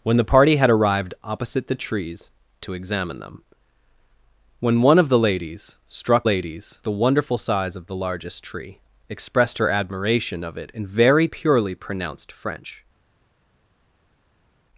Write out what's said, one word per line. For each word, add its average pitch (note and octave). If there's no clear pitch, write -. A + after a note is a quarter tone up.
When A#2
the A#2
party C#3
had C3+
arrived G2+
opposite A#2+
the C3+
trees E2+
to F#2+
examine F2+
them, G1+
when A#2+
one D3
of D#3
the B2+
ladies, F#2
struck -
ladies F2
the A2
wonderful B2
size F#2+
of E2+
the F#2+
largest F2+
tree, -
expressed -
her F#2
admiration G2
of E2+
it D#2+
in A2
very A#2+
purely B2
pronounced F2
French. -